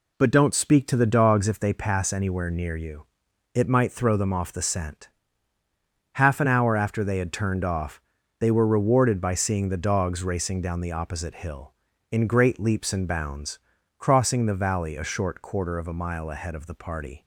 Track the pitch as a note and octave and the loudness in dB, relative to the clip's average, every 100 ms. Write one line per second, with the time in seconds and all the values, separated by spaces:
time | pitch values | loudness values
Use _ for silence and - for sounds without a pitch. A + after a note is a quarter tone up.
0 | _ _ C3 C#3+ C#3+ - - D3 - B2 | _ _ 4 6 4 0 4 4 4 2
1 | A2+ A2+ A2 G#2+ G2+ G2+ G2+ G2+ G#2+ F#2+ | 4 6 6 4 2 -2 -2 -2 0 0
2 | F#2+ G2 G2 F2+ F2 E2+ F2 D#2+ D#2+ D2+ | 0 -2 -2 -2 -2 -2 -4 -6 -8 -12
3 | - _ _ _ _ B2 B2 B2 B2 - | -18 _ _ _ _ -2 2 2 0 0
4 | A#2+ G#2 G2 F#2 F2 F2 - F#2 D#2 D2 | 0 2 0 -2 -4 -6 -6 -4 -8 -12
5 | - _ _ _ _ _ _ _ _ _ | -20 _ _ _ _ _ _ _ _ _
6 | _ - C#3 C3+ C#3+ B2 A#2 G#2+ G#2 - | _ 4 4 4 2 2 2 2 0 -2
7 | G2 F#2+ F2 - G2+ F#2+ F2+ E2 D2+ - | -2 -2 -4 -4 -2 -2 -2 -4 -6 -12
8 | _ _ _ _ A2+ A2+ A2 G#2+ G#2 B2+ | _ _ _ _ 2 4 4 2 4 4
9 | B2+ F#2+ F2+ F2+ - G#2 F#2+ F#2 G2+ G2+ | 4 2 -2 -2 -2 -2 -2 -2 0 0
10 | F2+ F2 F#2 F2 - F#2 F2 F2 F2 E2 | 0 -2 -4 -4 -4 -4 -4 -4 -4 -6
11 | E2 E2+ E2 - F2 C#2 C#2 _ _ _ | -6 -6 -8 -8 -10 -10 -16 _ _ _
12 | _ A2+ A2 A#2+ B2 - A2 G#2+ - G2 | _ -2 2 4 4 2 -2 -2 -2 -4
13 | F2+ E2+ D2 C#2+ C#2+ - _ _ _ _ | -2 -4 -4 -8 -12 -14 _ _ _ _
14 | - C3+ A#2+ B2 A2 F#2+ G2 F#2 D#2+ C#2+ | 2 2 4 0 0 0 0 -2 -4 -6
15 | D#2+ - F#2 - - G2+ F2 E2+ E2 E2+ | -8 -4 -4 -6 -8 -4 -4 -4 -6 -6
16 | E2+ E2 D#2+ D2 F2 D#2+ D2+ E2 - D#2+ | -6 -6 -8 -8 -8 -10 -12 -14 -10 -8
17 | C#2+ C2 | -10 -14